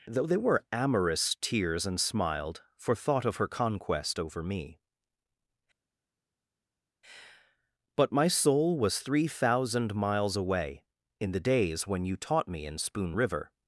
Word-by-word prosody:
though 115 +3 -1
they 180 +3 +2
were 230 +4 +2
amorous 110 -9 +2
tears 85 -7 0
and 90 -2 -4
smiled - - -1 0.2
For - - 0
thought - - 0
of - - -1
her - - 0
conquest 110 -5 -2
over 80 +1 -6
me. 90 -3 -7 3.2
But - - +4
my 150 +4 +4
soul 160 -1 +4
was - - +2
three 150 +4 +1
thousand 120 -5 +1
miles 105 0 0
away, 90 -8 -2 0.4
In 100 -3 -3
the 95 - -2
days 100 -11 +1
when 95 -2 -2
you 95 0 -3
taught 160 +1 0
me 80 -4 -8
in 75 +1 -10
Spoon 90 -1 -3
River. - - -1
105 Hz, 140 wpm, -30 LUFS, 90-130 Hz, 3.2 s, But